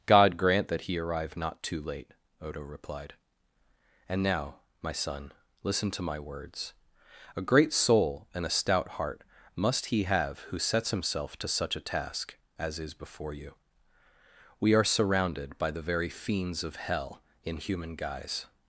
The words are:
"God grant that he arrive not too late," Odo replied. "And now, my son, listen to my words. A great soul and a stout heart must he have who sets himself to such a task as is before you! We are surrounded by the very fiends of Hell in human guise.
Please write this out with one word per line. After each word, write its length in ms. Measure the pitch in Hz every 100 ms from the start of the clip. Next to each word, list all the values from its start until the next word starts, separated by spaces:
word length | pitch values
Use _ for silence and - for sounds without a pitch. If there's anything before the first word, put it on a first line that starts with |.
| -
"God 280 | 104 101
grant 320 | 87 92 95 -
that 120 | 82
he 160 | - 85
arrive 400 | 82 82 80 85
not 240 | 82 -
too 180 | - 80
late," 360 | 73 71 - - _ _
Odo 200 | 78 76
replied. 520 | 71 73 - 71 73 - _ _ _ _ _ _ _ _ -
"And 140 | 95
now, 380 | 95 85 71 - _ _
my 120 | 82
son, 380 | 78 - 71 71 - _ _
listen 280 | 101 - 104
to 100 | -
my 180 | 82 76
words. 540 | 73 71 73 - - - _ _ - - - -
A 60 |
great 320 | 92 131 156
soul 540 | - - 113 80 71 -
and 120 | 90 82
a 100 | -
stout 360 | - 92 -
heart 320 | - 73 - - - - -
must 300 | 104 127 -
he 180 | 110
have 360 | 90 95 71 73
who 200 | - 87
sets 300 | - 113 -
himself 460 | 98 - - 78 -
to 100 | -
such 280 | - 80 80
a 100 | -
task 500 | 82 71 - - - _ -
as 220 | 80 80
is 140 | 78
before 400 | - - - 76
you! 220 | 73 71 - _ _ _ _ _ _ _ - - _
We 160 | 107
are 120 | 107 110
surrounded 720 | - 101 98 92 78 71 -
by 120 | 82
the 120 | 80
very 280 | 80 85 85
fiends 540 | - - 101 90 85
of 140 | 82 -
Hell 440 | - 85 67 - _ _
in 140 | 85 78
human 380 | - 90 82 80
guise. 500 | 73 69 - - - _